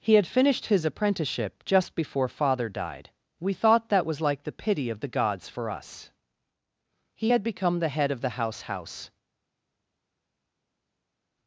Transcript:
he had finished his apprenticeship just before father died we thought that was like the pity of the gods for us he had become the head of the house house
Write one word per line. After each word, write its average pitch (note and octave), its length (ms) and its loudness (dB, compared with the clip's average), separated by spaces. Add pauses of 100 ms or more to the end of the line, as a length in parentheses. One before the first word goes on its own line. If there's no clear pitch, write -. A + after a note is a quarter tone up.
he A3 120 6
had G#3 100 6
finished C4 400 2
his F#3+ 180 2
apprenticeship D#3 800 -2
just F#3 300 2
before C#3 340 0
father B2 420 0
died E2 420 -8 (280)
we F#3+ 140 -2
thought A3+ 360 2
that F#3+ 140 2
was D#3 160 -4
like D3 260 0
the - 200 -8
pity D3+ 240 0
of A2 100 -4
the C3+ 80 -4
gods A2 400 0
for A#2 220 -6
us - 400 -12 (1040)
he A3 200 0
had A#3 120 2
become F3+ 360 0
the D#3+ 100 0
head C#3 200 0
of B2 120 -4
the C3 80 -2
house A2+ 320 -4
house - 500 -10 (2250)